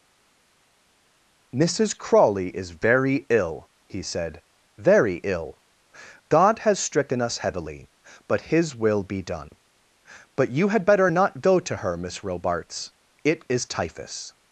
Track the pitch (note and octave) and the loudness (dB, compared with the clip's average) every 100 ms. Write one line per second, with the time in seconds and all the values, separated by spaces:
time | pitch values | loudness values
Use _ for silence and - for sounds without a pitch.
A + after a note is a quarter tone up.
0 | _ _ _ _ _ _ _ _ _ _ | _ _ _ _ _ _ _ _ _ _
1 | _ _ _ _ _ A#2+ E3+ - G#3+ - | _ _ _ _ _ 0 0 2 -2 -2
2 | - A3 C#3 G2 F#2 F#2 F2+ E2 A2 B2+ | 4 6 6 2 -4 -6 -12 -2 2 4
3 | C3+ C3+ - A#2 E2+ D2 - _ _ G2 | 2 -2 2 0 2 -6 -16 _ _ -12
4 | F2 F#2+ E2 - _ _ _ - G#2+ G#3 | -8 -6 -6 -10 _ _ _ -2 4 4
5 | A#2 E2+ G2 F2 D2+ - _ _ _ - | 4 -2 -4 -4 -6 -16 _ _ _ -20
6 | - - _ D3+ G3 A3 A3 G3 - D3+ | -20 -20 _ 4 4 2 0 0 0 -2
7 | C3+ B2 A#2+ - G2+ F2 D#2 D2 C2 _ | 0 -2 -2 -4 -6 -6 -10 -14 -20 _
8 | - - - G#2 - D#3+ E3 A#2+ A2 G#2 | -20 -20 -2 -2 2 0 0 0 0 0
9 | F#2+ G2 F2+ E2+ D2 - _ _ _ _ | -2 -8 -8 -12 -12 -20 _ _ _ _
10 | _ - _ - B2+ C3 G3+ A3 F3+ G#3 | _ -20 _ -2 0 2 2 2 2 4
11 | F#3 E3+ G3 C3+ F#3 F#3 - G#2 G2+ E2+ | 4 2 0 0 2 2 0 -6 -4 -4
12 | F2+ - G2 F2+ F2+ E2+ - - - _ | -8 -8 -8 -4 -4 -4 -6 -14 -14 _
13 | _ _ D3 D#3+ - B2 - - F2 - | _ _ -2 -2 -2 -4 -4 -6 -6 -8
14 | - - - _ _ | -14 -14 -16 _ _